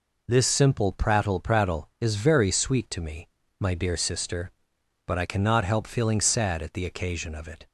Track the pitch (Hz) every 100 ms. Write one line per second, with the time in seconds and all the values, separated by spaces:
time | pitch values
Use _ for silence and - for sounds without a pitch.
0 | _ _ - 123 - - 139 135 101 -
1 | - 107 101 92 - 110 95 80 - _
2 | 117 104 127 156 98 - - 131 - -
3 | 80 80 - _ _ _ 101 87 90 85
4 | - 87 - 87 90 _ _ _ _ _
5 | - 87 90 98 101 113 92 110 - -
6 | 113 107 - - 104 82 80 - 87 -
7 | 90 85 - 76 80 - -